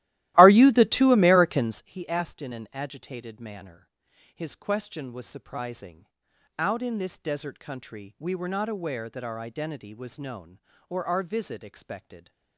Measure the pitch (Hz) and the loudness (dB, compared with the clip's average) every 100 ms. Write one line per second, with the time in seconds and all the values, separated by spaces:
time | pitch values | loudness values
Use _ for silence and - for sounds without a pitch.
0 | _ _ _ - 190 208 269 247 220 - | _ _ _ 10 10 10 8 8 4 4
1 | 262 240 180 185 170 143 117 - _ 185 | 4 6 6 6 4 0 -2 -6 _ -14
2 | 170 170 170 - 131 117 110 135 143 135 | -8 -6 -6 -12 -12 -12 -12 -12 -12 -14
3 | - 127 117 110 113 101 95 85 _ _ | -14 -14 -14 -14 -14 -14 -16 -20 _ _
4 | _ _ _ _ 160 - - 208 - 165 | _ _ _ _ -14 -12 -6 -6 -6 -12
5 | 135 120 117 139 - 131 123 120 95 82 | -10 -12 -14 -18 -12 -10 -10 -12 -18 -20
6 | _ _ _ _ _ - 170 226 247 220 | _ _ _ _ _ -6 -4 -4 -6 -6
7 | 185 - 156 147 147 - - 131 - 107 | -8 -8 -8 -6 -8 -14 -14 -14 -12 -16
8 | 98 _ 165 180 180 196 214 208 165 123 | -16 _ -8 -6 -6 -6 -6 -6 -6 -6
9 | 113 127 120 113 117 131 156 143 104 107 | -8 -10 -10 -8 -10 -8 -8 -8 -14 -14
10 | 123 - 139 110 82 92 _ _ _ 180 | -14 -12 -12 -12 -14 -20 _ _ _ -8
11 | - 185 175 226 - 104 104 - _ 98 | -4 -4 -4 -8 -8 -12 -14 -20 _ -14
12 | _ 87 85 _ _ | _ -20 _ _ _